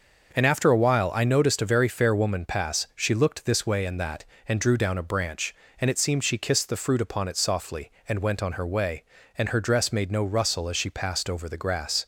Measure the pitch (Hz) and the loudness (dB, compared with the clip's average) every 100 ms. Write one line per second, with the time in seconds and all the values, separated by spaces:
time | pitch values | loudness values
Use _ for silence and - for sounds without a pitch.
0 | _ _ _ - 131 151 160 117 120 123 | _ _ _ 2 2 4 4 6 6 4
1 | 92 110 120 135 143 - 104 117 127 - | 2 2 2 4 4 0 2 2 2 2
2 | 117 104 107 95 87 104 80 - - - | 2 4 0 -2 -4 -4 -2 -4 -6 -6
3 | - 110 151 - - 117 - 101 92 90 | -2 2 0 0 -2 -2 0 -2 -2 -4
4 | 82 78 - - - 110 123 120 101 92 | -6 -6 -14 -16 -4 0 2 2 2 0
5 | 85 98 87 76 - _ - _ 127 - | -2 -2 -2 -6 -8 _ -20 _ -2 0
6 | - 143 - 120 - 135 - 120 - 127 | 0 0 0 -4 0 0 0 -4 0 0
7 | 107 104 92 - - 92 - 80 - _ | 0 -2 -4 -2 0 -2 -4 -10 -10 _
8 | - 104 107 101 95 82 87 101 95 80 | -6 -2 0 -2 -4 -4 -4 -2 -2 -4
9 | _ - - - 110 117 101 120 - 110 | _ -20 -14 -6 -2 0 2 0 2 -2
10 | 95 107 101 110 110 - 85 87 98 - | 0 -2 0 0 0 -2 -4 -4 -6 -6
11 | 95 90 - 87 85 82 92 87 76 - | -6 -4 -4 -6 -6 -6 -2 -4 -2 -4